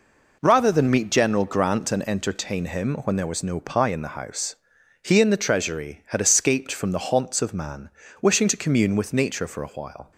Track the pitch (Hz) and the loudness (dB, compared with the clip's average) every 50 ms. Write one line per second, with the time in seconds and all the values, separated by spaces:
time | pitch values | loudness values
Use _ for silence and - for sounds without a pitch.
0 | _ _ _ _ _ _ _ _ - 175 226 262 240 226 175 156 135 127 127 127 | _ _ _ _ _ _ _ _ 4 4 4 6 4 4 4 4 4 4 2 2
1 | 110 104 - 127 117 113 107 104 101 98 - 98 95 90 101 110 - - 107 98 | 2 2 2 2 4 4 2 0 0 0 2 2 2 2 2 0 -2 -2 -4 -2
2 | - 107 104 95 - 101 95 - - - 104 92 87 80 85 92 92 127 143 - | -2 -2 -4 -2 -2 -4 -4 -4 -6 -6 -4 -4 -4 -4 -4 -4 -4 -2 -4 -4
3 | - - 98 95 90 82 82 - - 92 90 82 - - - 113 131 120 87 80 | -2 -2 -2 -2 -2 -4 -6 -6 -4 -4 -4 -6 -6 -2 0 0 0 0 -2 -4
4 | 76 76 - 69 64 52 - - - - - _ _ _ _ _ _ _ _ _ | -6 -8 -8 -10 -12 -10 -8 -8 -8 -8 -10 _ _ _ _ _ _ _ _ _
5 | _ - 175 208 220 214 - - - - 110 95 87 85 80 78 73 73 73 - | _ 4 4 6 6 4 2 0 0 0 0 0 0 -4 -6 -6 -8 -10 -14 -16
6 | _ - - 101 101 - - - - 139 131 131 131 - - - - 95 90 87 | _ -6 -2 0 2 4 2 4 4 2 2 2 -2 -8 -8 -4 -2 -2 -2 -2
7 | - - 127 127 131 127 - - 123 110 107 90 78 73 71 69 69 73 _ - | -2 0 0 0 0 0 -4 -4 -4 -2 -4 -6 -6 -6 -10 -12 -14 -18 _ -20
8 | - - - - - 202 - - 220 208 - - - 160 139 120 107 98 98 104 | -20 -20 -12 0 0 2 2 4 2 0 0 -2 -2 0 2 4 4 4 2 0
9 | 101 - - 131 139 - - - 92 80 - - 73 73 - 76 71 67 69 - | -2 0 0 -2 0 -2 -2 -6 -8 -8 -6 -10 -10 -10 -10 -12 -14 -12 -14 -18
10 | - _ _ | -20 _ _